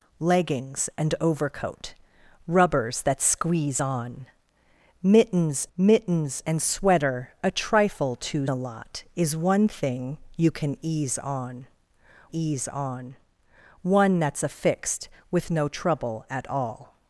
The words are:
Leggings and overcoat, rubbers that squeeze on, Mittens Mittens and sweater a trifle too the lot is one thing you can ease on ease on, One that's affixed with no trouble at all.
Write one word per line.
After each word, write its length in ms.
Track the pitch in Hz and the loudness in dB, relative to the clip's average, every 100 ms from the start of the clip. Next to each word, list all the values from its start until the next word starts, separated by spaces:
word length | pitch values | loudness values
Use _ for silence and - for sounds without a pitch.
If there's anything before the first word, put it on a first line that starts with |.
| _ _ | _ _
Leggings 680 | 165 180 160 135 135 139 - - | 2 2 2 -4 -6 -8 -8 -2
and 180 | 156 - | -2 0
overcoat, 760 | 165 147 147 - 104 - - - _ _ - _ - | 0 0 -4 -4 -8 -8 -16 -18 _ _ -20 _ 0
rubbers 560 | 175 180 147 113 - | 4 4 4 0 -2
that 180 | - 135 | -2 0
squeeze 600 | - - 165 170 147 131 | 0 0 0 0 0 -2
on, 480 | 135 127 120 123 127 _ _ _ _ _ _ _ | -2 -4 -6 -12 -18 _ _ _ _ _ _ _
Mittens 680 | 185 220 - 180 160 139 - - | 6 6 6 2 0 -2 -6 2
Mittens 680 | 196 220 - 170 147 - | 4 4 4 0 0 -4
and 160 | - 160 | -4 -2
sweater 720 | - - 196 175 143 123 123 _ | -2 0 2 4 2 -2 -8 _
a 60 | 185 | -4
trifle 680 | - - 220 208 - 139 120 | -4 0 2 2 0 -4 -4
too 320 | - 151 139 | -4 -4 -2
the 100 | 131 | -4
lot 480 | 127 113 - - - | -6 -10 -14 -16 -12
is 220 | - 165 160 | -2 -2 0
one 320 | 175 196 214 | 2 4 2
thing 500 | - 139 127 127 156 - - | 0 -4 -4 -8 -10 -12 0
you 140 | 165 | 0
can 260 | - 147 - | 2 -4 -4
ease 380 | 160 156 139 - | -4 -2 -2 -4
on 500 | 135 135 123 123 131 _ _ _ _ - - | -6 -6 -6 -12 -18 _ _ _ _ -20 -10
ease 380 | 165 160 139 - | -4 -2 -2 -4
on, 500 | 139 139 127 127 135 _ _ _ _ - _ | -6 -6 -6 -12 -16 _ _ _ _ -20 _
One 380 | 175 202 196 185 | 2 4 6 4
that's 240 | 147 - | 2 0
affixed 680 | 147 - 226 - - - - - _ | -6 0 0 0 -4 -8 -10 -18 _
with 180 | 180 - | -2 0
no 180 | 165 147 | -2 -2
trouble 560 | - 180 151 120 110 - | -2 -2 -2 -4 -8 -8
at 180 | 135 - | -10 -4
all. 520 | 135 120 - - _ | -4 -4 -8 -18 _